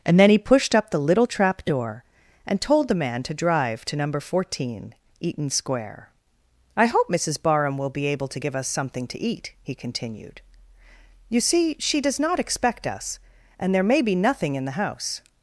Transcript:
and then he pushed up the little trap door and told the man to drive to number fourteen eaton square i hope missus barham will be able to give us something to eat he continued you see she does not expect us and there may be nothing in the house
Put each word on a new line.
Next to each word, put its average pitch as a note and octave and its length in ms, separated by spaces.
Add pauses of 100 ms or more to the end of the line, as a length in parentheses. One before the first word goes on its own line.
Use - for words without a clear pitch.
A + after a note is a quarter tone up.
and E3+ 140
then G3+ 100
he G#3+ 80
pushed - 360
up A3 160
the E3 100
little F#3 280
trap F#3+ 380
door A#2+ 380 (440)
and G3 120
told D4 280
the A#3 80
man B2+ 280
to D#3 100
drive D3+ 520
to - 100
number D3 240
fourteen A#2+ 760 (240)
eaton D3 320
square A2 580 (680)
i A3+ 120
hope G#4 200
missus E3 300
barham D3 400
will C#3 140
be C#3+ 160
able C#3 220
to C#3+ 100
give C#3 180
us B2+ 140
something B2+ 400
to - 100
eat - 420
he C3+ 140
continued A2+ 680 (840)
you A#3 140
see E4 400
she - 180
does C4+ 180
not D#4+ 220
expect - 480
us - 320 (400)
and F#3+ 160
there F#3+ 80
may B3+ 180
be G#3+ 140
nothing F3+ 400
in C3+ 80
the C3+ 160
house - 420 (220)